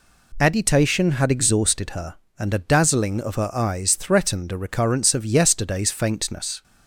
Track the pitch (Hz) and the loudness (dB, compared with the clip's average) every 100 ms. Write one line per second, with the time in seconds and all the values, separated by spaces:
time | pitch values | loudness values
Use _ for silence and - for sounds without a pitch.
0 | _ _ _ - 147 113 - 143 147 - | _ _ _ 2 2 4 2 4 4 2
1 | 180 131 135 131 110 107 110 - 95 95 | 0 2 0 2 2 2 2 -2 -6 -8
2 | 82 - _ _ 107 104 - 147 160 131 | -10 -14 _ _ -2 -2 2 2 4 2
3 | 104 101 110 107 104 123 113 92 95 - | 0 -4 -4 -4 -4 -2 -2 -2 -2 -2
4 | - 190 - 95 87 92 95 - 117 131 | 2 2 2 -4 -6 -8 -6 -2 0 2
5 | - 131 110 123 170 - 95 95 104 - | 0 -2 2 2 4 2 -2 -2 -4 -2
6 | 113 107 - 92 - - _ _ | -2 -2 -6 -6 -10 -10 _ _